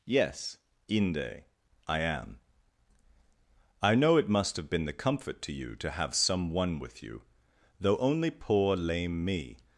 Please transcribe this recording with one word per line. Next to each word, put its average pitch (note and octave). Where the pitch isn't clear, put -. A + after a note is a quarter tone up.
Yes; A2
inde, E2+
I D#2
am. C2+
I G#2
know D#3
it A#2
must G#2
have D#2+
been E2
the D2
comfort -
to D2
you B1
to D2+
have D2+
some F2+
one F2
with B1
you, A1
though G2
only D#3
poor G2
lame E2+
me. D#2+